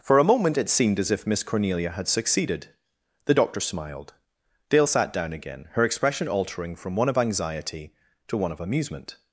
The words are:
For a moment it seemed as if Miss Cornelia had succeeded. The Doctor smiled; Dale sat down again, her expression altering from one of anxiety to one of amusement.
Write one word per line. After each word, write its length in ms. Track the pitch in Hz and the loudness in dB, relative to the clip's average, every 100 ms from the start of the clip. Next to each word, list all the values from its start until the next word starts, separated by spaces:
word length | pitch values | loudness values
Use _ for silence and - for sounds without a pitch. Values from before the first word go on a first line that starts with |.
For 180 | - 135 | 6 6
a 40 | |
moment 340 | 160 247 175 143 | 6 4 2 0
it 120 | 98 | 0
seemed 300 | - 113 98 | 2 2 2
as 120 | 98 | 0
if 160 | 104 - | -2 0
Miss 160 | 107 | -4
Cornelia 480 | - 110 101 87 85 | -2 -2 0 0 -2
had 160 | 90 90 | -4 -2
succeeded. 640 | - - - 160 - - _ _ _ _ _ | -2 0 -2 -2 -4 -8 _ _ _ _ _
The 80 | - | 2
Doctor 260 | 143 120 101 | 4 4 0
smiled; 540 | - 87 76 71 71 _ _ _ _ _ _ | -6 -6 -8 -12 -14 _ _ _ _ _ _
Dale 180 | 151 | 4
sat 280 | 147 131 107 | 4 2 0
down 200 | 95 82 | -2 -4
again, 340 | 80 71 65 - | -8 -10 -14 -6
her 100 | - | 0
expression 440 | 117 - 139 139 156 | 0 2 -2 0 -2
altering 480 | 98 90 - 85 | -2 -2 -6 -8
from 200 | 82 95 | -8 -6
one 140 | 92 131 | 0 0
of 80 | 127 | 2
anxiety 760 | 120 104 82 80 - 82 76 _ _ _ - | 0 -2 -4 -4 -8 -10 -14 _ _ _ -6
to 100 | 110 | -2
one 140 | 90 | -2
of 100 | 80 | -4
amusement. 560 | 85 143 151 73 - - _ | -4 -4 -4 -10 -14 -20 _